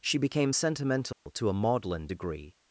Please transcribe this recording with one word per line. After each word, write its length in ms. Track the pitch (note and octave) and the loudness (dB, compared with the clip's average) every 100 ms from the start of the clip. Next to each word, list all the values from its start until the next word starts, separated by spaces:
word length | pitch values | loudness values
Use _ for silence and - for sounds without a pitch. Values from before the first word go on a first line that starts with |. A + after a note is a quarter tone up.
She 160 | - D3+ | 0 0
became 340 | C#3 D3+ C#3 | 2 2 2
sentimental 800 | C#3 D#3+ D3 C#3 C3 B2+ - D3 | 2 0 0 0 0 -2 -8 -10
to 180 | - A2 | -2 0
a 40 | |
maudlin 540 | F#2+ A2 B2 G2+ E2+ | 2 2 2 0 -4
degree. 520 | D#2 F2+ F2+ D2+ D2 _ _ | -4 -6 -4 -6 -10 _ _